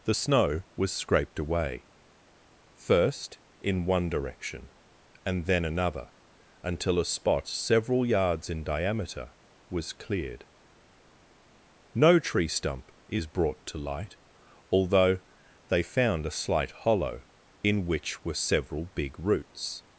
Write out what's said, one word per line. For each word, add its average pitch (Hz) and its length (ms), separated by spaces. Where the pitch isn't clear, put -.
The 110 120
snow 95 500
was 95 160
scraped - 460
away, 76 500
first - 640
in 92 260
one 90 240
direction 67 640
and 92 200
then 87 200
another, 80 440
until 90 340
a 80 80
spot - 420
several 123 580
yards 92 440
in 80 140
diameter 82 720
was 85 220
cleared. 69 540
No 160 260
tree 87 280
stump - 440
is 87 200
brought 78 400
to - 100
light, 73 380
although 92 480
they 87 140
found 90 440
a 76 60
slight 76 400
hollow 80 500
in 104 240
which - 380
were 78 100
several 76 520
big 73 340
roots. - 640